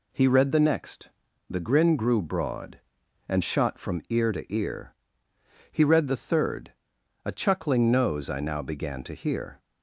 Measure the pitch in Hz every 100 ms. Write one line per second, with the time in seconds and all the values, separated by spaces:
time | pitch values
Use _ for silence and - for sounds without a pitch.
0 | _ - 131 127 139 156 151 113 - -
1 | - _ _ _ _ 92 85 143 170 147
2 | 113 117 80 87 69 55 50 - _ _
3 | _ _ - 95 - - 120 - - 87
4 | - 117 113 90 - 110 82 53 55 _
5 | _ _ _ _ _ _ _ - 147 160
6 | 143 131 - 160 73 58 - _ _ _
7 | _ _ 104 - - 185 - 127 117 127
8 | 117 76 71 69 76 76 69 73 73 67
9 | 69 78 151 101 50 - _ _